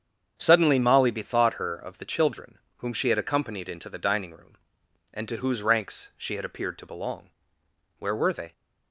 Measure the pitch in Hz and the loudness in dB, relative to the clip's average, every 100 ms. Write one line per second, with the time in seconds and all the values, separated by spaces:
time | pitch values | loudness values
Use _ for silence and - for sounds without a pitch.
0 | _ _ _ _ - 170 160 135 123 135 | _ _ _ _ 6 6 8 4 6 6
1 | 127 110 101 120 117 - 90 85 - - | 4 0 -2 2 2 2 -6 -6 -10 -12
2 | - - 156 107 - - _ _ 123 113 | -8 0 0 0 -16 -20 _ _ -6 -2
3 | 127 107 - 143 135 104 85 85 107 95 | 0 0 0 -2 -2 -8 -8 -10 -10 -4
4 | 101 104 90 80 - 101 _ _ _ _ | 0 0 -4 -14 -20 _ _ _ _ _
5 | _ 107 110 113 131 117 104 113 101 - | _ -10 -6 -4 -2 0 2 2 0 -10
6 | - _ - 101 98 - 98 85 85 87 | -12 _ -8 -6 -6 -6 -6 -6 -12 -6
7 | 104 101 90 _ _ _ _ _ _ _ | -6 -6 -12 _ _ _ _ _ _ _
8 | 101 107 175 175 82 _ _ _ _ | -4 0 0 -2 -10 _ _ _ _